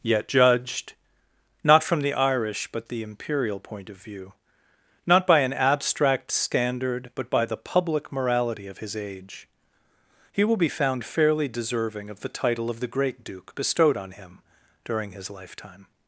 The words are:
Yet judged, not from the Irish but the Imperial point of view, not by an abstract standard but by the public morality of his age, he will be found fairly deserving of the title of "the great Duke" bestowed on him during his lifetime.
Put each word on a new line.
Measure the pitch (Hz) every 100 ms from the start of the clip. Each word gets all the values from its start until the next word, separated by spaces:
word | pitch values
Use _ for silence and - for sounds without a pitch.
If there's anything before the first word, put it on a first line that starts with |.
Yet | 113 110 -
judged, | 131 127 123 120 - - _ _ _ _ _ _ _
not | 147 156
from | - 160
the | 143
Irish | 135 135 131 110 104 -
but | 117 -
the | 117
Imperial | 107 104 - 147 117 98
point | - 104 98
of | 92
view, | - 98 92 _ _ _ _ _ _ _
not | - 180 185
by | 160
an | 131
abstract | 131 135 143 - - 139 131 -
standard | - - 131 123 123 127 123 123
but | - 123
by | 131
the | 113 110
public | - 185 165 151 -
morality | 135 127 123 120 101
of | 98 95
his | 107
age, | 107 101 95 95 - - _ _ _ _ _ _ _ _
he | -
will | 214 220
be | 160
found | - 139 131
fairly | - - 156 156 143
deserving | 117 113 120 113 107 104
of | 101
the | 131
title | - 127 117 117
of | 113
"the | 117
great | 127 135 -
Duke" | 107 95 - -
bestowed | 131 - 160 117
on | 95
him | 92 92 90 _ _ _ _
during | - 110 104
his | 98 92
lifetime. | 98 92 - 101 92 98 _